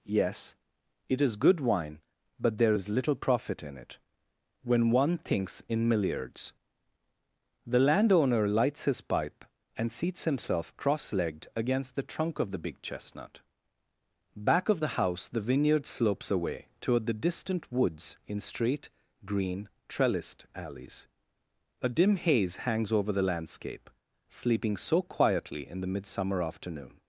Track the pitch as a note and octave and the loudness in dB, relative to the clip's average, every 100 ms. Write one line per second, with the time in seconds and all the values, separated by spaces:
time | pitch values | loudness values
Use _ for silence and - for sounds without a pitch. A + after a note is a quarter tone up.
0 | - G#2 F#2 G2+ - - _ _ _ _ | 0 2 2 0 -6 -10 _ _ _ _
1 | _ B2+ C3+ G#2 C#3 F3 B2+ F#2+ D#2 D#2 | _ 0 0 4 2 4 2 0 -2 -10
2 | _ _ _ _ A#2 A2 A2+ G#2 F#2 A2 | _ _ _ _ -2 4 4 4 0 0
3 | D3+ C3+ - A#2+ - F#2+ D2 C2+ - - | 0 -2 0 0 -2 -8 -8 -12 -16 -20
4 | _ _ _ _ _ _ A#2+ A#2+ A#2 A#2+ | _ _ _ _ _ _ 0 2 4 4
5 | C#3+ F3 - G#2+ F#2+ - - A2+ A#2 A2+ | 2 0 0 -2 0 -6 -4 0 2 2
6 | F#2+ C#2+ B1+ - - _ _ _ _ _ | 2 -2 -6 -10 -12 _ _ _ _ _
7 | _ _ _ _ _ _ - B2 C3+ E3+ | _ _ _ _ _ _ 0 4 6 4
8 | A3 F#3 C3+ A#2 G#2 G#2 C3 - - B2 | 6 6 6 4 4 4 2 0 -2 -2
9 | - F2 D2+ _ - _ _ - A#2 - | 0 -2 -2 _ -20 _ _ -4 -4 -2
10 | F3+ - - C3+ - F2 - - C#3 D3+ | -2 -2 -2 -2 0 -2 -2 -4 -2 -2
11 | - G2 E2+ D#2 - A#2 A#2+ C3 C3 - | -2 0 -2 -4 -10 -4 -2 -2 -2 -6
12 | C3 - D#3+ - G2+ F#2 D#2+ C#2 - C2+ | -6 -4 -2 -2 -4 -2 -6 -8 -10 -10
13 | - - A#1 - _ _ _ _ _ _ | -10 -14 -16 -18 _ _ _ _ _ _
14 | _ _ _ G#2+ G#2 E3 - F3+ D3+ - | _ _ _ -4 2 4 4 0 0 2
15 | F#2+ F2+ - A#2 G#2+ C3+ D3 D3+ - - | 0 0 -4 -4 2 2 4 2 0 0
16 | A2 G2+ - F#2+ E2 C#2 - _ - A#2+ | 2 2 0 0 0 -4 -12 _ 0 2
17 | A2 A2 E3 - - F#3 - B2 G#2 D#2 | 2 -2 -2 -2 -2 -4 -2 0 0 0
18 | - - - G#2 - - A#2+ C#3+ - _ | -10 -12 -6 -6 -6 -2 -2 -2 -8 _
19 | _ _ G2 G2+ F#2+ F#2 G2+ _ - - | _ _ -4 -2 0 -4 -8 _ -12 0
20 | C3 F#2 - - - F#2+ E2 C#2 B1+ - | 2 0 -4 -12 -14 -12 -12 -12 -12 -12
21 | - _ _ _ _ _ _ _ B2+ A#2+ | -12 _ _ _ _ _ _ _ -4 2
22 | G3 G3 F3 B2+ F#2 - - A2+ A2 A2 | 2 2 2 2 2 -2 -2 -2 2 0
23 | G2+ G2 F#2+ E2+ D#2+ - C2+ A1+ - _ | 2 0 0 -2 -6 -10 -10 -12 -16 _
24 | _ _ _ - A#2+ A2+ A2 G#2 - E3+ | _ _ _ -6 0 0 0 -2 0 0
25 | - - B2 F#2 - D2+ C#2 F2+ F#2 G2 | 0 2 2 2 -4 -10 -8 -6 -4 -4
26 | G2+ - F#2+ F#2+ E2+ - - D#2 B1+ - | -4 -4 -2 -2 -4 -6 -10 -10 -12 -20